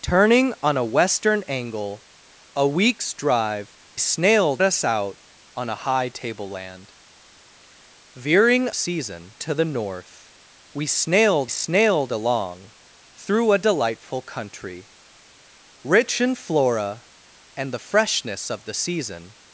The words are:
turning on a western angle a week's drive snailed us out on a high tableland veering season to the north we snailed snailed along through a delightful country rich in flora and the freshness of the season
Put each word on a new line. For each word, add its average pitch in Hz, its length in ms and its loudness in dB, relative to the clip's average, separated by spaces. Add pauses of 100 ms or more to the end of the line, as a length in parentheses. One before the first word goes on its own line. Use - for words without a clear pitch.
turning 226 600 4
on 143 140 2
a 123 80 0
western 185 600 2
angle 110 580 -6 (500)
a 143 120 4
week's 190 460 2
drive 110 640 -2 (200)
snailed 175 640 2
us 190 220 0
out 107 360 -2 (360)
on 123 140 -6
a 107 60 -4
high 131 320 -2
tableland 98 880 -10 (1200)
veering 220 600 2
season 101 640 -6
to 156 160 -6
the 156 100 0
north 107 680 -6 (420)
we 147 140 -4
snailed 175 640 2
snailed 165 640 0
along 107 640 -4 (420)
through 220 360 0
a 202 60 4
delightful 135 640 -2
country 98 680 -12 (920)
rich 208 380 2
in 254 140 2
flora 120 680 0 (540)
and 135 160 -6
the 120 60 -6
freshness - 720 -2
of 110 140 -8
the 110 80 -8
season 104 600 -6 (200)